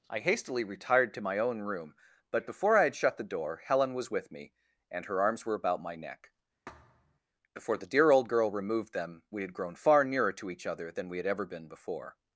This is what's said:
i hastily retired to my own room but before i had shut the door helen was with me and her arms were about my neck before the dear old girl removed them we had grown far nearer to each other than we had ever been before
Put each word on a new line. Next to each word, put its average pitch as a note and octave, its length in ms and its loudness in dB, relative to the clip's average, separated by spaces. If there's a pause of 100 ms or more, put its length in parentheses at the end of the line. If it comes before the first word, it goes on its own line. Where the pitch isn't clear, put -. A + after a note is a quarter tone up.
i A2 100 -4
hastily C3 440 -2
retired A2 500 2
to A2 80 -10
my G2 160 -2
own A2+ 220 0
room F#2 360 -6 (360)
but A2+ 140 0
before G3+ 320 2
i F#3+ 80 6
had B2+ 100 0
shut - 220 0
the A2+ 60 -8
door E2 420 -4
helen C3+ 280 2
was B2+ 160 -6
with G2 220 -4
me D2 220 -14 (360)
and F2 160 -6
her F#2+ 160 0
arms A2 240 0
were A2+ 80 0
about F2+ 280 0
my E2+ 140 -8
neck D2+ 360 -14 (1200)
before - 240 -4
the F#2 100 -10
dear D3 240 6
old C3 180 6
girl A2+ 240 2
removed G#2 420 -4
them E2+ 380 -6
we G2+ 120 -6
had F2+ 100 -6
grown F2 240 -6
far D3 280 6
nearer C3 300 0
to F#2+ 180 -8
each F2 160 -8
other E2+ 240 -6
than F#2 180 -8
we F2+ 80 -6
had F2+ 100 -2
ever G2 180 -2
been E2+ 240 -12
before D2+ 480 -10 (180)